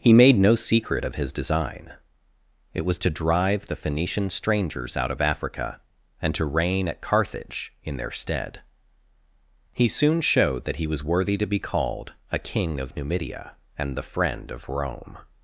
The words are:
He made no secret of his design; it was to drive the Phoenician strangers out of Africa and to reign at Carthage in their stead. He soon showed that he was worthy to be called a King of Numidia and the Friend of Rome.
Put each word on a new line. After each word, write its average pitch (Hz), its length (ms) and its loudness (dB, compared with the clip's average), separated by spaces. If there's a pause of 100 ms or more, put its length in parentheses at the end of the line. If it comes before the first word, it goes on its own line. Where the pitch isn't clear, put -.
He 117 120 8
made 123 260 10
no 101 160 8
secret 71 500 0
of 65 80 -4
his 69 180 -2
design; - 600 -2 (800)
it 82 120 -4
was 87 120 0
to - 140 0
drive 87 560 0
the 87 80 -4
Phoenician 87 560 -2
strangers 90 680 -2
out 65 140 -2
of 64 100 -4
Africa 71 580 -4 (400)
and 80 140 -2
to - 100 0
reign 87 440 0
at - 140 -6
Carthage - 720 -2 (120)
in 71 140 -6
their 57 120 -8
stead. - 520 -4 (1120)
He 120 140 4
soon 156 340 2
showed 71 420 2
that - 120 -4
he 80 100 -2
was 76 180 -2
worthy 90 320 0
to 98 100 -2
be 98 120 -2
called 58 560 -4 (180)
a 85 60 -2
King 82 420 -2
of 65 160 -8
Numidia 73 600 -6 (200)
and 69 180 -4
the 69 80 -4
Friend 57 480 -4
of 62 200 -10
Rome. 67 480 -6 (260)